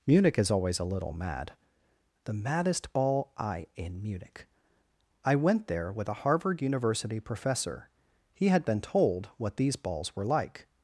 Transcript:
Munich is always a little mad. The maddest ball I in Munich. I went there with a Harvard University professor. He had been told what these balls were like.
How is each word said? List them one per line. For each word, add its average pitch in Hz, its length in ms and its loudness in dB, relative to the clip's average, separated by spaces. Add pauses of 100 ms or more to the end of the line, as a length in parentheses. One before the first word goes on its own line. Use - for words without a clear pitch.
Munich 165 320 6
is 101 100 2
always 92 300 0
a 87 60 -2
little 92 280 -4
mad. 82 400 -6 (680)
The 113 100 -6
maddest 160 580 -2
ball 135 460 0
I 87 380 -4
in 90 260 -8
Munich. 101 460 -8 (760)
I 135 120 4
went 190 320 2
there 85 240 -2
with 101 180 -4
a - 180 -6
Harvard 165 360 2
University 117 580 0
professor. - 720 -4 (460)
He 196 140 2
had 185 160 4
been 104 180 0
told 101 540 0
what 104 220 -4
these 131 200 0
balls 82 380 -6
were 101 100 -4
like. 120 420 -4 (160)